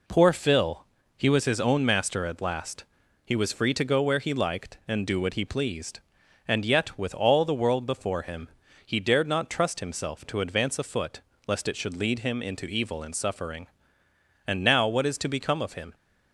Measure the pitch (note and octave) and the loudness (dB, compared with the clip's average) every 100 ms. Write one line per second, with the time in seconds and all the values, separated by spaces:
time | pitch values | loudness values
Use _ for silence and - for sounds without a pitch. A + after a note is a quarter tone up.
0 | _ - F3 D#3+ D3 C#3 E2+ E2 _ _ | _ 6 6 6 2 4 2 -4 _ _
1 | _ _ C3 C#3+ C3 A2 A2+ C#3+ B2+ G2+ | _ _ 4 4 2 2 2 2 4 2
2 | - G2 F2 E2 F#2 E2 - - - _ | 0 -4 -4 -2 -4 -4 -8 -16 -20 _
3 | _ _ _ A#2+ G2+ - A#2 C#3 C3 C3+ | _ _ _ 0 0 0 0 0 2 2
4 | C#3+ C#3 D3+ C3+ F2+ F2+ - - - G#2+ | 2 0 -2 0 -2 -2 -10 -16 -4 -2
5 | F#2+ F#2+ F#2 G#2+ G2 C3+ C3+ E2 D#2 - | 0 0 0 -2 -4 -4 -4 -6 -12 -16
6 | _ _ _ _ - A2 G#2+ D3 - - | _ _ _ _ -2 -2 2 2 2 -6
7 | F#2+ - A2 C#3+ E3 C#3 A#2+ B2+ A#2+ C3 | -6 2 4 4 4 2 2 2 -2 -4
8 | G2+ F2+ E2+ E2 D#2+ _ _ - - A2 | -2 -4 -4 -10 -12 _ _ -20 -4 -2
9 | G2 B2+ D#3 D#3 - - E3+ - F2+ - | 4 2 4 -2 -2 0 0 0 -8 -6
10 | D#2+ D2 - G#2 F#2 G#2 C3 - - A#2+ | -6 -6 -6 -4 0 0 0 -4 -4 -4
11 | E2 - _ _ - G2+ - - G2+ F2 | -4 -10 _ _ -4 -2 -2 -4 -6 -2
12 | G#2+ A#2 B2 A#2+ G2 F#2+ E2 G#2+ A2+ D#2+ | -2 0 -2 -4 -6 -8 -6 -4 -4 -6
13 | D#2 - G#2 - E2+ D#2+ F2 _ _ _ | -8 -4 -4 -4 -8 -10 -14 _ _ _
14 | _ _ _ _ - F#2+ G2 C3+ A2 A#2+ | _ _ _ _ -4 2 4 6 4 2
15 | C#3+ C#3 D3 C3+ - D3+ G#2+ - D#2+ - | 0 -2 -4 -4 -2 -2 -4 -8 -14 -18
16 | _ _ _ | _ _ _